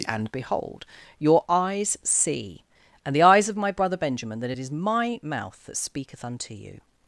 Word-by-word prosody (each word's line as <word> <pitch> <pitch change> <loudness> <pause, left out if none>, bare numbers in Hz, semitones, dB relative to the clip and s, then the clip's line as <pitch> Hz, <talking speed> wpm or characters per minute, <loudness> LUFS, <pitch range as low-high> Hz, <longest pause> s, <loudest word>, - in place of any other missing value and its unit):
And, 110 -1 -4
behold, 130 -5 -7 0.3
your 155 +2 +5
eyes 190 +4 +1
see, - - +1 0.4
and 140 -1 -4
the 160 - +5
eyes 200 +4 +8
of 215 - -6
my 200 -1 -1
brother 185 -1 -1
Benjamin, 120 -9 -5
that 125 +1 -6
it 130 0 -7
is 130 +1 -9
my 230 +9 -1
mouth 150 -2 -8
that - - -8
speaketh 135 -3 -7
unto 120 -1 -9
you. 105 - -18
155 Hz, 180 wpm, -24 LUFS, 125-195 Hz, 0.4 s, eyes